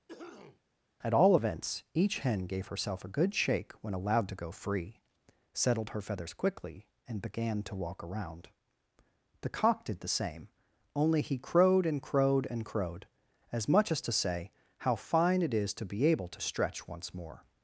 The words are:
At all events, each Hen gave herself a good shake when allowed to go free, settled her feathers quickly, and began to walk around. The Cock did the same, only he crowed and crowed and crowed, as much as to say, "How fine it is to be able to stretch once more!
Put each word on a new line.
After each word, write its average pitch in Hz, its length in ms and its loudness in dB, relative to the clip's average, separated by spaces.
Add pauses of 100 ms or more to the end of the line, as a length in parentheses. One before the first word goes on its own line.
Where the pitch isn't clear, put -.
(1040)
At 113 120 0
all 180 200 8
events, 110 600 -2
each 190 260 0
Hen 101 280 0
gave 92 200 -4
herself - 380 -6
a 92 80 -10
good 190 220 0
shake - 460 0
when 104 120 -4
allowed 101 360 2
to 107 60 -6
go - 160 -6
free, 98 500 -4 (520)
settled 110 380 0
her 107 100 -4
feathers 90 320 -6
quickly, 90 540 -4 (200)
and 110 140 -4
began 110 420 -2
to - 120 -6
walk 90 280 -6
around. 85 460 -6 (920)
The - 80 -4
Cock 226 360 2
did 92 160 -4
the - 60 -8
same, 80 420 -4 (460)
only 156 260 4
he 139 160 -2
crowed 185 480 4
and 151 160 0
crowed 135 460 4
and 117 180 -4
crowed, 90 400 -2 (460)
as 117 180 -2
much 185 240 4
as 156 120 0
to 151 100 -4
say, 87 400 -2 (260)
"How 123 160 2
fine 175 480 2
it 139 100 0
is 104 220 2
to 110 100 -6
be 104 200 0
able 143 240 4
to - 120 -12
stretch - 460 -4
once 87 260 -10
more! 85 320 -10 (180)